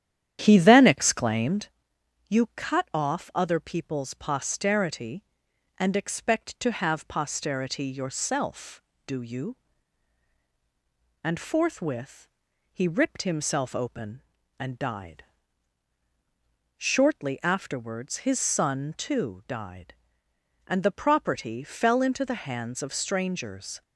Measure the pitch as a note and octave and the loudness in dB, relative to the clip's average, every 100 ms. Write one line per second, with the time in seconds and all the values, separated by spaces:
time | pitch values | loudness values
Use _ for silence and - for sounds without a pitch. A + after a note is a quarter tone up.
0 | _ _ _ - - G#3 E3 B3+ A#3+ - | _ _ _ 2 8 10 12 12 10 8
1 | - - A#2 A2+ A#2 G3+ - _ _ _ | 0 0 0 0 0 -2 -6 _ _ _
2 | _ _ _ A3 A#3 - - D#4+ - D#3 | _ _ _ 0 0 -4 -2 -2 0 -2
3 | C#3+ E3 - - F3+ E3 - F3 - D3+ | 0 -2 -4 -2 0 0 -2 -8 -4 -6
4 | C3 - - C#3 - - G3+ G#3 F3 - | -6 -8 -4 -4 -4 -2 0 0 0 -4
5 | A2+ E3 _ _ _ _ _ _ F#3+ G3 | -10 -10 _ _ _ _ _ _ 0 0
6 | - - - A3 - - B3 G#3+ F3 D#3 | -4 -6 -2 -2 -4 -4 -4 -2 -2 -2
7 | - D#3+ D3 - D#3 C3+ C3 - C3+ C3+ | -4 -4 -4 -4 -4 -4 -4 -6 -6 -6
8 | C3 - - C#4+ A3+ - - - _ _ | -8 -6 -4 -2 -4 -8 -18 -20 _ _
9 | - C3 A#2 B2 F3 B3+ _ _ _ _ | -8 -8 -6 -6 -8 -10 _ _ _ _
10 | _ _ _ _ _ _ _ _ _ _ | _ _ _ _ _ _ _ _ _ _
11 | _ _ D#3 E3+ - D#4 E4 - D#3+ A#2+ | _ _ -4 -4 -2 0 0 -2 -6 -4
12 | C#3 - - _ _ _ _ - F3+ F3 | -8 -18 -20 _ _ _ _ -2 -2 2
13 | E4 - F#3 D#3+ - D3+ C3 - B2 - | -2 -2 -4 -4 -2 -2 -2 -4 -6 -8
14 | G#2 A#2+ _ _ _ _ C3 B2 C3+ G#2 | -10 -12 _ _ _ _ -10 -6 -6 -6
15 | F2 D2+ _ _ _ _ _ _ _ _ | -12 -18 _ _ _ _ _ _ _ _
16 | _ _ _ _ _ _ _ _ - - | _ _ _ _ _ _ _ _ -2 4
17 | C#4+ - C#3 C3+ E3+ F#3+ - C3 A2+ A2+ | 2 2 -8 -4 -2 -2 -4 -8 -6 -10
18 | C3 - C4 C4 - - D#3 C3+ C#3+ - | -8 -6 -2 -2 -2 0 0 -2 -6 -8
19 | - C#4 C#3 F#2 - A#2+ G2 F2+ F2 _ | -4 -2 -4 -8 -10 -10 -8 -14 -20 _
20 | _ _ _ _ _ _ - F#3+ F#3 - | _ _ _ _ _ _ -4 0 0 0
21 | D4 D4+ - C#3 - A2+ D3 - A#3 B3 | 2 2 2 -4 -6 -10 -12 0 2 4
22 | C4 B3+ C4+ - C#3+ A#2+ A#2 B2 C3+ - | 2 0 -4 -4 -6 -6 -6 -8 -8 -6
23 | - F#3+ F#3 F3+ A2 F#2+ - - _ | -4 -2 -2 -4 -8 -10 -14 -16 _